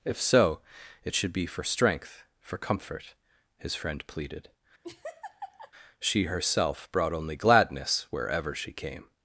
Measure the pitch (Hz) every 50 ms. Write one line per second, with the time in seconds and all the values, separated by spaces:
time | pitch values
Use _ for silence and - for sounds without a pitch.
0 | _ - - - - - - 123 104 82 76 - _ - - - - - - _
1 | _ 90 - - - 92 85 92 87 80 - - - - - - 127 110 82 69
2 | - - - - - _ _ _ _ - - - - - 104 95 - - - -
3 | - - - _ _ _ _ _ _ _ _ _ - - - - - 85 76 71
4 | - - - 80 73 71 - - - - _ _ _ _ - _ _ 349 - _
5 | _ 640 - 640 831 762 _ _ 807 - _ - - - - - - - _ _
6 | - - - 110 90 87 90 87 - - - - 87 76 69 - - - - 92
7 | 82 78 82 80 80 78 78 69 - 110 120 113 95 - 69 67 67 - - -
8 | - _ - 69 58 50 - 82 78 76 - - - - - - - 76 67 69
9 | - _ _ _